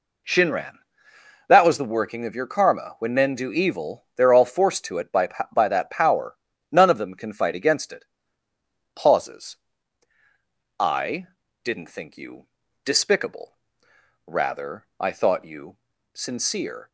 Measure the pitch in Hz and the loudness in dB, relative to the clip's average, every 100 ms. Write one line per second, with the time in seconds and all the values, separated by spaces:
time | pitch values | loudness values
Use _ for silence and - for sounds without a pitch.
0 | _ _ - - 175 104 - _ _ _ | _ _ -2 0 0 -2 -8 _ _ _
1 | _ _ - _ _ 185 170 135 123 113 | _ _ -20 _ _ 6 8 2 -2 -4
2 | 101 117 117 117 131 - 190 104 82 - | -4 -6 -8 -8 -8 2 2 2 -6 -8
3 | 117 127 135 123 127 123 185 95 78 107 | -2 0 0 -2 -4 -2 -2 -2 -10 -10
4 | _ - 127 123 123 - 190 - - 87 | _ 2 6 6 6 2 0 0 -8 -8
5 | - 98 90 - - - 104 95 80 - | -2 -2 -2 -6 -2 0 2 0 -2 0
6 | 160 104 58 _ _ _ _ 160 185 127 | 0 0 -4 _ _ _ _ 4 6 4
7 | 98 92 110 101 90 90 139 147 - - | -4 -8 -12 -2 -2 0 0 0 -4 -16
8 | _ _ _ _ _ _ _ _ _ - | _ _ _ _ _ _ _ _ _ 0
9 | 151 101 - 50 - - _ _ _ _ | 4 4 0 -18 -20 -20 _ _ _ _
10 | _ _ _ _ _ _ _ _ 87 69 | _ _ _ _ _ _ _ _ -2 -2
11 | 73 160 180 _ _ _ 120 104 80 - | -4 -8 -12 _ _ _ -8 -8 -10 -16
12 | 78 65 65 64 _ _ _ _ - 143 | -16 -18 -18 -18 _ _ _ _ -4 -4
13 | - 202 87 50 50 _ _ _ _ _ | 0 -2 -2 -10 -20 _ _ _ _ _
14 | _ _ - 82 67 65 71 98 _ _ | _ _ -8 -4 -4 -6 -12 -14 _ _
15 | 95 - 104 92 80 76 76 101 _ _ | -8 -2 0 0 -6 -18 -18 _ _ _
16 | _ - - 123 - 208 104 60 - | _ -14 -10 -6 -6 -6 -8 -10 -18